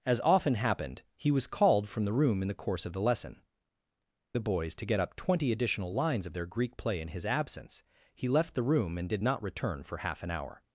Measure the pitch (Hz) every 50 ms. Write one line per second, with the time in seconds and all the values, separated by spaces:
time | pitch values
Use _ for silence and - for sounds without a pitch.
0 | _ 127 123 - - 156 180 185 - 147 123 101 120 120 101 - 78 65 65 -
1 | - _ _ _ - 147 143 135 - - - - 208 190 123 104 107 - - 110
2 | 107 101 107 131 156 131 104 95 95 98 95 - - 110 95 85 - 90 85 95
3 | 101 120 120 - - 65 52 - _ _ _ _ _ _ _ _ _ _ _ _
4 | _ _ _ _ _ _ - 120 104 113 95 85 82 82 - - - 101 110 98
5 | 90 - - - - - 185 165 156 127 113 107 123 110 - - 95 90 95 117
6 | 151 165 139 107 85 87 80 87 87 87 - 117 123 120 - - - - 101 82
7 | 80 82 80 90 87 104 120 147 151 - - - - - - - _ _ _ _
8 | _ _ _ - - 123 127 151 165 - - 131 117 127 160 147 101 85 85 87
9 | 87 90 107 98 107 123 135 - 107 95 - - - 110 80 69 71 - - 80
10 | - 87 80 - - 87 85 78 71 64 - - _ _